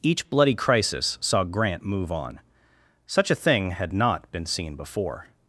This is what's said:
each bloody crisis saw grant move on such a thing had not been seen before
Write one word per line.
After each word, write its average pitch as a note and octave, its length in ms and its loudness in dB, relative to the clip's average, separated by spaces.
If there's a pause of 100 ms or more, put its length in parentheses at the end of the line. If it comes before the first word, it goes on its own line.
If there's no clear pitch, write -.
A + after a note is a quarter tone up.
each E3 260 0
bloody C#3 260 4
crisis G#2 640 2
saw G2 220 2
grant F#2 420 -2
move F#2+ 260 -2
on C#2+ 280 -6 (640)
such - 240 0
a E3 60 2
thing G2+ 360 2
had F2 220 -4
not G2+ 400 0
been E2+ 140 -6
seen D#2+ 300 -6
before D2+ 540 -6 (200)